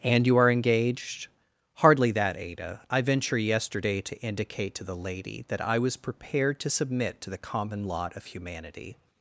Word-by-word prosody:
"And 120 -1 +4
you 125 -1 +6
are 125 0 +8
engaged?" 120 +1 +1 0.5
"Hardly 140 -7 +7
that, 100 -4 0
Ada. 85 0 -10
I 130 +1 +2
venture 135 0 +1
yesterday 110 -2 -1
to - - -10
indicate 105 -3 -5
to - - -7
the 95 0 -8
lady 90 +1 -9
that - - -4
I 115 0 +1
was 125 +1 0
prepared 140 +2 -2
to 145 - -3
submit 125 - -1
to - - -10
the - - -7
common 105 0 -6
lot 90 -1 -5
of - - -13
humanity. 85 -3 -12
115 Hz, 175 wpm, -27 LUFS, 100-125 Hz, 0.5 s, are